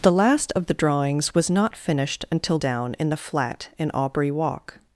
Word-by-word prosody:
The 190 - +8
last 235 +11 +4
of 190 -2 0
the - - 0
drawings 145 -1 +1
was 170 +1 +3
not 210 +5 +2
finished 145 -3 -2
until 165 0 +1
Down 125 -3 -2
in 155 - 0
the 155 - 0
flat 150 -2 -4
in 155 -2 -2
Aubrey 135 +2 0
Walk. 155 +1 -4
155 Hz, 195 wpm, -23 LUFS, 145-170 Hz, -, The